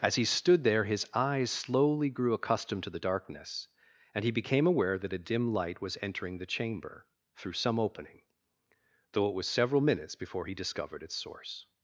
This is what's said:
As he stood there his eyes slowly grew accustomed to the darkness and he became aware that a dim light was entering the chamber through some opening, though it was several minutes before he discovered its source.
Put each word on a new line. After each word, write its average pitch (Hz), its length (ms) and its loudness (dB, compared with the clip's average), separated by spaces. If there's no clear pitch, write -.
As 104 140 2
he 120 100 2
stood 175 380 4
there 110 220 6
his 104 280 -2
eyes 131 380 0
slowly 147 580 2
grew 123 240 2
accustomed 104 500 0
to - 60 -8
the 85 100 -8
darkness - 720 -4
and 107 100 0
he 117 80 2
became 135 340 2
aware 98 320 2
that 92 140 -4
a 95 60 -4
dim 117 340 0
light 90 280 -2
was 95 220 -6
entering 92 360 -6
the 90 80 -8
chamber - 600 -8
through 92 160 -8
some 113 260 0
opening, - 440 -4
though 101 160 4
it 101 60 -2
was 92 120 -4
several 127 360 4
minutes 101 340 0
before 90 300 -6
he 95 80 -6
discovered 78 500 -6
its 80 100 -10
source. - 520 -12